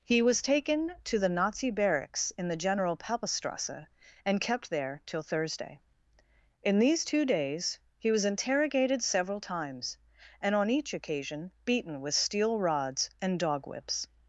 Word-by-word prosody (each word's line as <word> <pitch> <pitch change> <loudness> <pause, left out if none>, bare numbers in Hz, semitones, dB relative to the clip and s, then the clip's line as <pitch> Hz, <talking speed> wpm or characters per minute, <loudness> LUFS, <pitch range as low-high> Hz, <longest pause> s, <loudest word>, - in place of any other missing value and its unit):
He 235 -1 +5
was 245 -1 +5
taken 305 +5 +2
to 225 - +1
the 190 -2 +3
Nazi 195 +8 +1
barracks 200 - +1
in 180 -1 -4
the 170 - -1
General 190 0 +1
Papestrasse 235 +9 -3 0.4
and 200 0 +2
kept 240 +4 -1
there 140 +1 -3
till 160 -2 -5
Thursday. 160 0 -4 0.8
In 200 +1 +4
these 320 +8 +5
two 300 -1 +2
days 155 - 0 0.2
he 225 - 0
was 215 -2 +3
interrogated 265 +4 +2
several 200 -1 +1
times 140 - -5 0.4
and 200 +1 +2
on 205 +1 +3
each 280 -3 0
occasion 155 +1 -6
beaten 220 - 0
with 145 +1 -4
steel 215 +5 +3
rods 140 -7 +1
and 185 -2 -1
dog 150 -5 -1
whips. 65 0 -4
195 Hz, 150 wpm, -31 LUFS, 160-235 Hz, 0.8 s, He